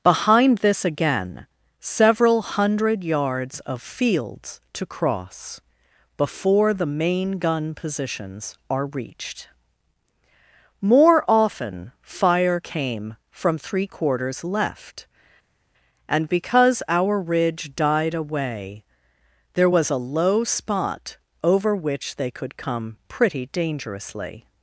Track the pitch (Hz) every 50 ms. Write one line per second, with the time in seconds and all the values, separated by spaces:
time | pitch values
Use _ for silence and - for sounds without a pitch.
0 | _ 180 165 - - 214 214 233 262 269 247 196 - 208 202 - - 180 151 -
1 | 165 156 135 104 92 90 82 - - _ _ _ _ _ _ _ - - - -
2 | 220 220 226 - 240 233 233 226 202 - - - 202 208 214 208 220 220 220 202
3 | 180 165 160 147 143 135 127 127 127 127 - - - - 131 120 - - - -
4 | 247 240 202 147 117 104 - - - - - - _ _ - - 185 _ - -
5 | 175 143 113 92 92 92 - - - - - - _ _ _ _ _ _ _ _
6 | _ _ _ - 143 - - - - 190 196 208 214 214 214 180 175 147 147 151
7 | 160 175 180 185 185 190 190 180 180 165 160 160 151 156 156 - - 156 147 -
8 | 135 123 - - 104 95 95 104 - - - _ _ _ 135 131 139 139 139 139
9 | 113 110 - - - - - - - _ _ _ _ _ _ _ _ _ _ _
10 | _ _ _ _ _ _ _ _ _ _ _ _ _ _ _ _ 196 196 233 277
11 | 302 339 339 - - - 220 220 220 208 - - 135 104 95 90 87 120 _ _
12 | _ - - - - 180 175 180 180 180 175 175 - - - 156 139 131 117 107
13 | 104 107 110 _ _ _ _ - - 175 160 151 - - - 190 196 190 - -
14 | 160 143 131 120 127 131 131 - - 175 190 214 190 - - - - - _ -
15 | - _ _ _ _ _ _ _ _ _ _ _ _ _ _ _ _ _ _ _
16 | _ - - 156 160 151 180 175 - - - 254 247 254 254 - - - 170 175
17 | 185 202 208 202 175 165 170 165 165 165 165 165 - 147 139 - 156 147 151 156
18 | 156 160 165 165 156 147 156 143 139 127 117 104 98 95 101 107 _ _ _ _
19 | _ _ _ _ _ _ _ _ _ _ _ 180 180 180 175 170 151 - 147 127
20 | 123 127 143 160 170 185 202 220 233 - - - - - 208 190 156 101 80 -
21 | _ - - _ _ _ _ _ - 170 190 196 196 214 208 190 156 151 139 143
22 | - - - - 139 127 _ - 135 123 - - - - 123 117 113 110 110 _
23 | _ _ - - 240 202 - 139 127 - - 180 165 160 151 139 - 117 98 98
24 | - - - 107 95 82 87 - _ _ _ _